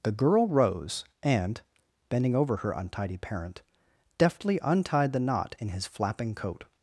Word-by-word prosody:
The 110 Hz, -, +1 dB
girl 155 Hz, -, +5 dB
rose, 130 Hz, -, +2 dB, 0.2 s
and, 115 Hz, -7 st, +1 dB, 0.5 s
bending 125 Hz, +1 st, +2 dB
over 130 Hz, -5 st, +2 dB
her 105 Hz, +1 st, -3 dB
untidy 95 Hz, +1 st, -6 dB
parent, 90 Hz, -2 st, -9 dB, 0.6 s
deftly 175 Hz, +3 st, +3 dB
untied 150 Hz, -4 st, +2 dB
the 130 Hz, -, +1 dB
knot 125 Hz, -1 st, -1 dB
in 110 Hz, -, -6 dB
his 95 Hz, 0 st, -5 dB
flapping 110 Hz, +2 st, -4 dB
coat. -, -, -7 dB
120 Hz, 150 wpm, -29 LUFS, 100-145 Hz, 0.6 s, girl